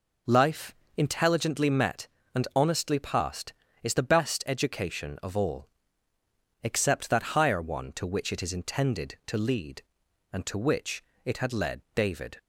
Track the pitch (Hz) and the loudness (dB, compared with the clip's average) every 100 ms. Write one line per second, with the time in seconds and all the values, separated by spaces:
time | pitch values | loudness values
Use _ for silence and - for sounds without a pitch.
0 | _ _ - 120 147 151 - _ _ - | _ _ 4 6 6 2 -12 _ _ 0
1 | 147 - 170 165 160 147 147 135 107 - | 0 4 2 4 0 2 2 4 2 0
2 | - _ _ 127 123 135 156 160 - 143 | -16 _ _ -2 2 2 4 2 0 -2
3 | - 127 71 - - _ _ _ 120 - | 0 0 0 -6 -14 _ _ _ 0 0
4 | 127 165 139 - - 135 139 - 90 - | 4 4 4 -4 -4 -2 -2 -2 -4 -4
5 | 73 73 92 95 95 67 - _ _ _ | -8 -8 -4 0 0 -2 -12 _ _ _
6 | _ _ _ _ _ _ 120 - - 139 | _ _ _ _ _ _ -4 0 2 0
7 | - 117 - 156 156 92 82 73 65 - | 2 0 2 2 2 2 -2 -6 -6 -6
8 | 92 95 - 95 87 90 - - 139 101 | -2 -2 -2 -6 -4 -6 -4 0 0 0
9 | 69 - - 110 110 123 73 65 _ _ | -6 -10 -6 -2 0 -2 -4 -14 _ _
10 | _ _ _ 95 - 101 131 135 - - | _ _ _ -8 -6 -2 0 0 -4 -10
11 | _ _ - - 127 117 80 64 _ - | _ _ -8 -4 -4 -2 -2 -4 _ -2
12 | 104 78 64 - | 0 -2 -10 -12